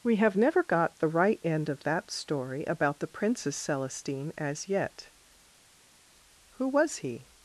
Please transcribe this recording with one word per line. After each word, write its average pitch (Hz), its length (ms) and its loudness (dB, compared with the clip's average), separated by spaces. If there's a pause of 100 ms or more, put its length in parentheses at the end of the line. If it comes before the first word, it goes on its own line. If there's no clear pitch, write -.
We 233 120 4
have 202 200 4
never 294 280 4
got 170 340 2
the 160 100 2
right 175 360 2
end 156 240 0
of 143 160 -6
that 156 260 -2
story 135 540 -6
about 151 360 0
the 160 80 -4
Princess - 540 -2
Celestine 139 760 -4
as 143 320 -6
yet. - 400 -4 (1500)
Who 262 100 0
was 285 300 2
he? 127 300 -8 (160)